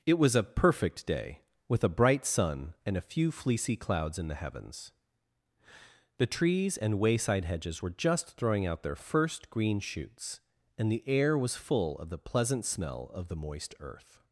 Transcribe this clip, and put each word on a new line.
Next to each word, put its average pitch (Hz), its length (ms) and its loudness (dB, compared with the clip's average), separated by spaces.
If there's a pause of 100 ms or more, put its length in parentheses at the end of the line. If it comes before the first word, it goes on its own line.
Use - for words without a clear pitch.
It 160 100 6
was 143 200 6
a 120 60 8
perfect - 640 2
day, 73 360 -4 (260)
with 120 160 2
a 110 60 4
bright 127 360 4
sun 78 480 0 (140)
and 98 100 0
a 85 40 -2
few 160 300 -2
fleecy 120 440 -2
clouds 80 420 -2
in 82 120 -4
the 73 60 -4
heavens. 62 580 -12 (1200)
The 127 80 2
trees 180 500 0
and 107 240 0
wayside 110 460 2
hedges 82 400 -4
were 92 80 -4
just 165 460 -2
throwing 107 280 0
out 85 200 -4
their 73 100 -4
first - 560 -2
green 107 300 2
shoots, - 600 -10 (360)
and 110 140 0
the 113 180 0
air 139 280 2
was 123 200 0
full 85 420 0
of 82 120 -10
the 85 80 -8
pleasant 120 460 -2
smell 65 480 -6
of 90 140 -8
the - 80 -8
moist 76 460 -8
earth. - 400 -16 (120)